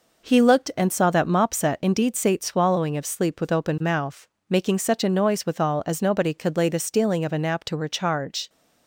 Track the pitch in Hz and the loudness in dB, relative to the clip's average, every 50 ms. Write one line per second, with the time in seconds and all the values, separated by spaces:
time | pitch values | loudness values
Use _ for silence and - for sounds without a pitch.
0 | _ _ _ _ _ - 254 247 240 240 247 269 _ - - - 185 185 - - | _ _ _ _ _ 4 4 6 8 6 6 4 _ -4 -4 -2 -2 -2 2 2
1 | 190 180 170 170 147 165 175 180 214 233 - - - 151 139 - - 185 190 220 | 2 4 4 2 2 2 2 0 0 0 -2 -2 -2 -2 -2 0 0 0 2 2
2 | 226 254 - - - 208 190 - - - - 180 175 185 185 175 160 151 147 147 | 0 0 -2 0 0 0 0 0 -4 -4 -2 0 2 2 2 0 0 -2 -4 -4
3 | 143 - - - 180 165 147 - 165 - 170 160 156 - 156 151 160 170 170 151 | -6 -6 -4 -2 -2 -4 -2 -4 -4 -2 -2 -2 0 -2 -4 -2 -2 -2 -2 -2
4 | 143 139 - - - _ _ _ _ _ 185 185 - - 190 190 - - 226 - | -4 -6 -10 -14 -20 _ _ _ _ _ -2 0 0 0 -2 0 0 0 0 0
5 | - 190 185 185 202 214 208 202 - 175 160 - 165 151 147 147 - - 165 - | 0 0 2 2 2 2 0 0 -4 -6 -2 -2 -2 0 0 -2 -2 -4 -4 -2
6 | 196 190 202 196 180 160 151 - - 180 156 170 170 170 160 165 - - - 214 | 0 0 0 0 0 -2 -4 -2 -4 -2 0 0 0 0 0 -2 -6 -2 0 0
7 | 220 214 185 165 160 156 160 151 156 160 165 170 - - 170 151 156 151 - - | 0 2 0 0 -2 -2 -2 -2 -2 -2 -2 -4 -6 -8 -6 -6 -6 -6 -6 -4
8 | 190 175 160 147 139 - - - - - _ _ _ _ _ _ _ | -2 -2 -2 -2 -4 -6 -8 -10 -10 -10 _ _ _ _ _ _ _